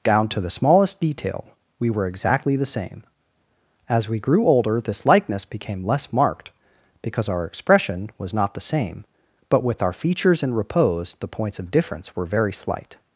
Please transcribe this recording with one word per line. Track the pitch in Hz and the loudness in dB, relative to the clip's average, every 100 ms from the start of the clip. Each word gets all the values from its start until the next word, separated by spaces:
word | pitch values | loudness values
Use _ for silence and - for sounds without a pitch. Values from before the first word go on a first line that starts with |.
Down | - 107 110 | 4 2 2
to | - | -4
the | 87 | -4
smallest | - 135 180 196 - | -2 4 4 4 0
detail | 160 139 95 95 - _ _ _ | -4 -2 -6 -6 -14 _ _ _
we | 120 | -2
were | 107 92 | 0 -2
exactly | 92 98 131 143 | -2 0 2 2
the | 139 | -2
same. | 139 113 92 95 - _ _ _ _ _ _ _ - | -2 -4 -6 -12 -20 _ _ _ _ _ _ _ 0
As | 117 110 | 0 0
we | 113 | -4
grew | 131 180 208 | 2 2 4
older | 131 107 117 | 4 2 -2
this | 110 104 | -2 0
likeness | - 196 208 101 | 4 4 4 -6
became | - 104 - 95 | -4 -10 -8 -6
less | 92 139 - | -2 -2 -2
marked | 117 135 73 - _ _ _ _ _ | 0 0 0 -14 _ _ _ _ _
because | 113 - 107 | -4 -2 -2
our | 90 | -2
expression | 85 - - 196 - 90 107 _ | -4 -6 4 4 4 -6 -8 _
was | 95 | -4
not | 107 101 | 0 -2
the | - | -2
same, | - 156 98 95 - _ _ _ _ | -4 -2 -2 -8 -16 _ _ _ _
but | 131 | 2
with | 123 113 | 2 0
our | 92 | -2
features | - 165 180 190 170 | 0 -2 2 2 2
in | 131 | 0
repose | 113 98 175 123 85 87 - | -2 -2 0 2 0 -6 -8
the | 101 | -10
points | - 107 - | -6 -6 -6
of | 90 | 0
difference | 147 170 80 - | 0 0 -10 -10
were | - | -6
very | 85 104 107 | -2 0 0
slight. | - - - - - _ | -2 -6 -6 -8 -20 _